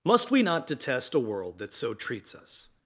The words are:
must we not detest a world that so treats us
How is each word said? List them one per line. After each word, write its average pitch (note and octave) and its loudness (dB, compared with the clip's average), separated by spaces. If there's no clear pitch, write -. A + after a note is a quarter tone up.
must A3+ 4
we C4 6
not E3+ 2
detest C3 -2
a D#3 4
world G2 -4
that G#2 -8
so A2+ -4
treats G#2+ -8
us - -16